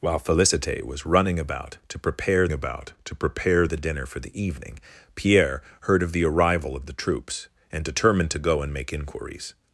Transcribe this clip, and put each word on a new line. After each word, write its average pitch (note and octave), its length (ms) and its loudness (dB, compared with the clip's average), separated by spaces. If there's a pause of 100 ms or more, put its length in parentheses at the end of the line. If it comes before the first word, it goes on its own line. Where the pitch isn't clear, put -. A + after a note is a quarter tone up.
While E2 180 0
Félicité - 640 2
was C2+ 240 -10
running F2+ 320 4
about C#2+ 400 -8 (120)
to - 100 -10
prepare F#2 500 2
about C2+ 420 -6 (120)
to - 100 -10
prepare F2 500 2
the D#2+ 100 -2
dinner D2 300 -6
for - 140 -12
the - 120 -14 (100)
evening, E2 380 -6 (360)
Pierre F2 460 4 (200)
heard F#2+ 200 4
of E2+ 120 -2
the E2+ 100 2
arrival D#2+ 500 2
of C2+ 120 -8
the D2 80 -12
troops - 540 -6 (220)
and D#2+ 140 -6
determined E2+ 460 2
to - 80 -4
go D2+ 240 2
and D2 100 -4
make C#2 220 -8
inquiries. - 600 -10 (200)